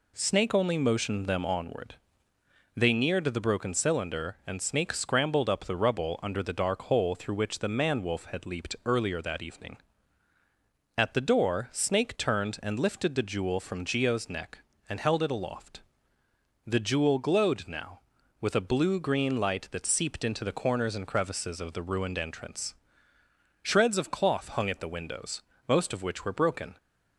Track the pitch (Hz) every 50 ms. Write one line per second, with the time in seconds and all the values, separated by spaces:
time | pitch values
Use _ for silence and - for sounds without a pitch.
0 | _ _ _ - - - - 196 226 226 - 196 185 180 170 160 139 120 113 113
1 | - - 107 101 95 98 95 90 90 85 92 87 82 85 85 - - - - _
2 | _ _ _ _ _ _ _ _ _ _ _ _ _ _ _ - 120 120 117 113
3 | 127 156 185 190 160 143 117 117 104 113 104 95 - 98 87 - - 151 165 135
4 | 95 87 85 80 80 87 - _ _ - 92 92 - - - 143 175 - - -
5 | - - 127 123 143 156 151 147 127 110 98 - - - 92 87 104 120 76 87
6 | 80 80 85 - - 101 98 98 92 - 87 - 92 92 95 - - - 139 120
7 | 95 90 90 - - - 104 101 107 - - - - 104 107 123 151 160 147 120
8 | 95 87 82 80 - - - 92 - - 90 85 82 - 98 - _ 120 123 123
9 | 113 101 87 82 80 85 80 85 87 82 - - - - - - _ _ _ _
10 | _ _ _ _ _ _ _ _ _ _ _ _ _ _ _ _ _ _ _ -
11 | 113 - - 127 131 - 247 247 143 95 87 95 120 - - - - - 185 208
12 | 233 - - - - - 110 104 101 104 110 - - 107 104 117 160 202 - -
13 | - 170 135 131 120 101 101 101 95 92 90 95 - - 95 90 90 - - 120
14 | 127 123 117 113 - - 87 80 - - - - _ _ _ _ _ - 104 98
15 | - 151 165 156 160 151 131 107 92 - - - - - - - - _ _ _
16 | _ _ _ _ _ _ _ _ _ _ _ _ _ 110 113 120 107 98 131 143
17 | 147 147 139 131 127 143 170 208 214 185 139 - - 82 82 78 - 90 95 -
18 | _ _ _ _ _ _ _ _ - 107 - 110 95 87 127 131 156 185 190 185
19 | 160 139 139 139 135 135 135 120 101 98 95 95 - - - 92 - - - -
20 | 170 156 - - - 113 110 - 107 98 - - - 131 123 123 117 113 104 104
21 | 92 - - 107 98 95 98 - - 90 85 80 87 82 - 92 85 90 95 95
22 | 95 92 92 90 82 80 - - - - - - - - - _ _ _ _ _
23 | _ _ _ _ _ _ _ _ _ _ _ _ _ - - 196 226 240 202 190
24 | 151 - - - 196 190 135 92 - - - - 104 98 92 - - 82 85 85
25 | 82 78 - - - - - - _ _ _ _ _ - 123 175 170 - - 95
26 | 95 90 87 - - 101 95 - 160 170 - - 85 90 95 - _ _ _ _
27 | _ _ _